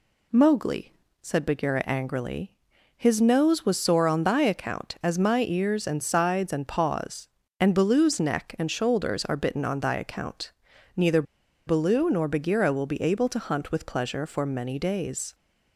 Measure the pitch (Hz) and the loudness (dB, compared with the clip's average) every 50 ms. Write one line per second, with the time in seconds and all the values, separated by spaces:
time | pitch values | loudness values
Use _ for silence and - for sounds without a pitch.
0 | _ _ _ _ _ _ - 233 285 311 302 214 - - 71 - - - _ _ | _ _ _ _ _ _ 6 6 8 8 6 4 0 -4 -4 -4 -8 -12 _ _
1 | _ _ _ _ - - - 165 151 - 147 - - 139 135 131 - - 135 131 | _ _ _ _ -10 -2 -2 -2 0 0 -2 -2 0 0 0 0 -2 -2 -4 -4
2 | 131 131 139 127 120 127 135 147 180 - _ _ _ _ _ _ _ _ _ _ | -4 -4 -6 -6 -6 -6 -6 -8 -8 -10 _ _ _ _ _ _ _ _ _ _
3 | - 233 226 214 226 233 247 262 294 320 320 - - 202 180 - - - 170 165 | 2 2 4 6 4 4 6 6 4 4 2 2 0 -2 -2 0 2 2 4 4
4 | 165 160 156 160 160 - 226 285 311 226 180 - - - 101 - - _ - - | 4 2 2 2 2 2 2 2 2 2 0 -2 -6 -8 -8 -8 -10 _ -14 -4
5 | - 175 165 175 190 208 233 247 240 - 175 180 190 208 214 214 - - 151 151 | -4 -2 0 2 2 2 2 2 0 0 0 -2 0 -2 -2 -4 -4 -4 -4 -4
6 | - - - 170 170 180 185 190 190 180 156 143 139 - - - 170 147 - - | -4 0 0 2 2 2 0 -2 -2 -2 -4 -6 -6 -4 -2 0 0 0 0 -4
7 | - - - - - _ _ _ _ _ _ _ 185 202 180 185 190 202 240 285 | -8 -10 -12 -16 -18 _ _ _ _ _ _ _ 2 4 4 4 2 4 4 4
8 | 320 311 - - 165 147 - - - - - - 165 160 - - 226 240 247 208 | 4 2 2 0 0 0 0 -4 -6 -10 -6 -6 -4 -4 -2 -2 0 0 0 0
9 | - - 101 - - - 151 147 - 147 - 147 139 123 139 139 135 131 123 - | 0 -2 -4 -4 -4 -4 -4 -2 -2 -2 -2 -2 -4 -4 -4 -2 -2 -2 -2 -4
10 | - - - - - - - _ - - _ _ _ _ - - - _ _ - | -6 -8 -8 -8 -10 -10 -10 _ -16 -16 _ _ _ _ -20 -20 -20 _ _ 0
11 | 180 170 160 160 147 _ _ _ _ _ _ _ _ - 170 160 156 175 220 262 | 2 4 4 2 0 _ _ _ _ _ _ _ _ 0 0 2 2 2 2 2
12 | 320 349 226 170 160 151 160 151 143 165 196 226 208 151 139 135 139 143 151 - | 2 2 2 0 0 0 -2 -2 0 0 0 2 2 2 2 0 -2 -4 -4 -2
13 | - 156 190 208 240 247 - 233 - - 156 147 143 - - 156 - - - 131 | 0 0 0 0 0 -2 -2 -6 -4 -2 -4 -4 -2 -4 -6 -6 -6 -4 -4 -4
14 | 123 123 - 143 147 - - 147 143 139 135 127 123 127 131 143 175 180 202 196 | -4 -4 -4 -6 -8 -6 -4 -4 -4 -2 -4 -4 -4 -6 -6 -4 -4 -2 -2 -2
15 | 151 127 131 - - - - _ _ _ _ _ _ _ _ | -4 -6 -6 -8 -10 -12 -14 _ _ _ _ _ _ _ _